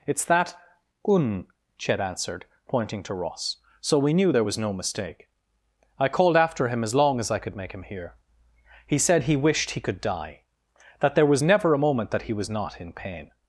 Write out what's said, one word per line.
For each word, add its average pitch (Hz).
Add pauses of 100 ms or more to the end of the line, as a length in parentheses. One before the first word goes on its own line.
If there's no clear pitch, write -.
"It's 143
that 175 (520)
'un," 135 (300)
Chet 104
answered, 90 (220)
pointing 110
to -
Ross, - (240)
so -
we 143
knew 180
there 117
was 104
no 107
mistake. 92 (680)
I 135
called 175
after 165
him 117
as 110
long 139
as 110
I 104
could -
make 95
him 92
hear. 90 (720)
He 147
said 165
he 147
wished 147
he 139
could 98
die, 80 (580)
that 143
there 156
was 143
never 170
a 139
moment 139
that -
he 117
was 104
not 104
in 85
pain. 85 (180)